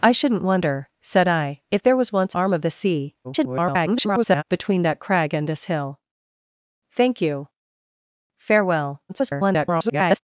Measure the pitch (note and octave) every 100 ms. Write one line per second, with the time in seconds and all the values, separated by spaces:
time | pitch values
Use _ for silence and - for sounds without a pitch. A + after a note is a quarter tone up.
0 | A3+ B3 C#4+ G3+ F#3 F#3+ E3+ C3+ C#3 _
1 | - F#3+ F3+ E3 C#3+ C#3+ _ G3+ B3+ B3+
2 | A#3+ G3 F#3 F3+ F#3+ F3 D#3+ - G3 D#3+
3 | C#3+ _ B2+ C#3 C4 C4 E3+ C#3+ D#3+ A#3+
4 | D#4 C#4+ A3+ E3+ - F3+ - F#3 E3+ D3
5 | - F#3 D#3 D#3 D3+ D#3 - D#3+ C#3 C#3
6 | _ _ _ _ _ _ _ _ _ -
7 | B3+ A#3+ D#3+ C#3 D3 _ _ _ _ _
8 | _ _ _ _ - G#3+ F#3 D#3+ C#3+ C#3+
9 | _ - C4+ C#3+ G3 F3 D3+ E3+ A3 G3+
10 | F3+ -